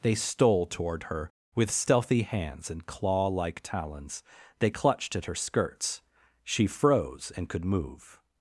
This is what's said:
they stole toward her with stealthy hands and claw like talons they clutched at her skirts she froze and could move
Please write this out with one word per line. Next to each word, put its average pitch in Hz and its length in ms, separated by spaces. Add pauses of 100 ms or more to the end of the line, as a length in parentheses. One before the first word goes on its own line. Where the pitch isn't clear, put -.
they 113 140
stole 107 500
toward 85 380
her 78 260 (260)
with 113 160
stealthy 123 520
hands 80 480
and 82 160
claw 95 420
like 90 340
talons 76 600 (380)
they 110 100
clutched - 480
at - 100
her 87 80
skirts - 680 (400)
she - 240
froze 87 680
and 90 140
could 85 160
move 85 560 (200)